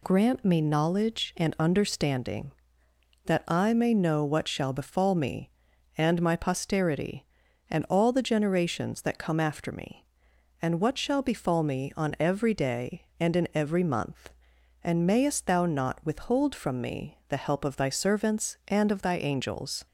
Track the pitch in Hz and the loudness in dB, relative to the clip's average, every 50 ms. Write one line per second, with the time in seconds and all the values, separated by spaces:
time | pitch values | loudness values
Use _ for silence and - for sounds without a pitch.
0 | - - 185 190 214 247 262 - - 196 175 160 151 151 147 147 151 165 180 202 | 0 2 4 4 4 4 2 2 2 2 4 4 4 2 2 2 2 2 2 0
1 | 214 226 226 - - - - - 165 - - - 160 165 180 202 208 - - - | 0 -2 -2 -4 -8 -8 -2 0 0 0 2 2 2 4 4 4 2 0 0 -2
2 | 160 143 135 123 117 104 98 107 139 139 - _ _ _ _ _ _ _ _ _ | 0 0 0 -2 -4 -4 -6 -6 -8 -10 -16 _ _ _ _ _ _ _ _ _
3 | _ _ _ _ _ - 165 - - - 165 175 196 220 233 233 233 240 233 208 | _ _ _ _ _ 0 0 0 0 0 0 2 2 2 2 2 4 4 4 4
4 | 180 165 151 151 147 143 151 160 - - - - 143 131 135 143 139 - - 185 | 4 4 2 2 2 2 0 0 -2 -2 -4 -2 -2 -2 -2 -4 -8 -4 0 0
5 | 190 196 190 170 143 - - - - _ _ _ _ _ _ _ _ _ _ - | 2 2 2 0 0 -2 -4 -8 -12 _ _ _ _ _ _ _ _ _ _ 0
6 | 156 165 175 170 175 170 165 - - 185 180 - - - 208 196 185 170 143 - | 2 2 2 2 2 0 0 0 -2 -2 -2 -2 -2 -2 0 0 2 0 0 -2
7 | - - - 139 _ _ _ _ _ _ _ _ _ _ - 156 - - 185 190 | -4 -8 -10 -12 _ _ _ _ _ _ _ _ _ _ -2 -2 0 2 2 4
8 | 214 247 247 262 233 - 226 214 208 202 185 180 170 170 - - 120 117 - - | 4 4 2 0 0 2 0 2 2 2 2 2 0 0 -2 -4 -6 -6 -6 -4
9 | - - - _ - - 160 160 160 156 147 - - - - - - - - - | -4 -6 -6 _ -4 -2 0 0 0 0 -2 -6 -10 -10 -10 -10 -12 -14 -16 -20
10 | _ _ _ _ _ _ _ _ _ _ _ _ - 165 170 165 196 240 269 - | _ _ _ _ _ _ _ _ _ _ _ _ -2 0 0 2 0 0 0 -2
11 | - - 285 277 269 254 220 - - 185 170 165 160 147 135 131 135 143 - - | -4 -2 -2 0 0 -2 -4 -2 0 0 0 2 0 0 -2 -4 -6 -6 -4 -4
12 | 156 147 - - 151 170 190 208 233 226 214 - 147 131 120 120 123 127 185 - | -4 -4 0 0 0 0 2 2 0 0 0 0 0 -2 -2 -4 -6 -8 -10 -14
13 | - _ _ _ 165 170 170 180 165 - - 156 151 143 165 175 185 165 131 107 | -18 _ _ _ 0 2 2 2 0 2 0 -2 0 2 0 0 0 2 0 -2
14 | 90 - - - - - - _ _ _ _ _ _ _ _ _ - 175 170 170 | -2 -4 -10 -16 -20 -20 -20 _ _ _ _ _ _ _ _ _ -2 0 0 2
15 | 170 180 208 247 269 294 - - - - 180 175 175 175 151 139 131 131 - - | 4 4 4 4 2 0 -2 -2 -2 0 2 2 2 2 0 0 -2 -2 -4 -4
16 | - 156 151 - - - 240 262 294 285 - - - 147 127 127 117 120 - - | -6 -6 -6 -6 -2 0 0 2 2 0 -2 -4 -6 -4 -4 -4 -6 -6 -6 -8
17 | - 147 - _ _ _ 143 135 - - 147 139 - 143 131 - 139 135 - - | -8 -10 -14 _ _ _ -6 -4 0 -2 -2 0 -2 -4 -2 -2 -2 -2 -2 0
18 | - 190 208 202 - 220 214 220 - - - _ _ - 196 208 214 208 214 196 | 0 0 0 2 0 0 0 -2 -4 -6 -8 _ _ -2 0 2 2 2 0 0
19 | - 185 175 - - 143 143 131 117 110 95 - - - - - - _ | -2 -2 -2 -2 -2 -2 -2 -2 -2 -4 -6 -8 -8 -8 -10 -10 -10 _